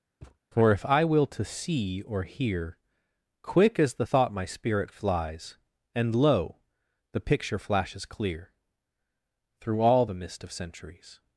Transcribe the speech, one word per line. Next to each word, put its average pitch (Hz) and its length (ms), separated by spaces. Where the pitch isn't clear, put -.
For 113 180
if 101 140
I 143 180
will 156 240
to - 180
see 98 580
or 95 220
hear, 87 520
Quick 208 380
as 147 160
the 120 100
thought 120 300
my 95 120
spirit 104 460
flies, 82 640
And 117 180
lo! 120 440
the 104 80
picture - 400
flashes 98 440
clear, 90 480
Through 110 200
all 120 260
the 104 120
mist 90 280
of 90 80
centuries. - 680